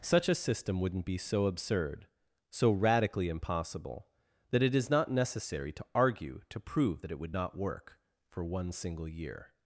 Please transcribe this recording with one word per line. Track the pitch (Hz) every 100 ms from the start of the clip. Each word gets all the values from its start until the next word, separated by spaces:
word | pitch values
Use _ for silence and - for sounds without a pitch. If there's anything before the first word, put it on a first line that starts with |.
Such | - 170 180
a |
system | 175 - 113 - 95
wouldn't | 92 92
be | 87 92
so | - 104
absurd, | 101 87 - 101 76 73 - _ _ _ _
so | - 120
radically | 98 110 117 107 104 87
impossible, | 80 - 87 80 - 69 60 - _ _ _ _
that | 123
it | 127
is | 135 120
not | 147 -
necessary | 127 127 110 - 76 71
to | - -
argue | 120 127 107 76 64 -
to | 107
prove | - 160 123 76
that | 80
it | 76
would | 80
not | 90 90 87
work | 98 - - - _ _ _
for | -
one | 85 92 90
single | 85 90 82 80
year. | 80 76 50 - _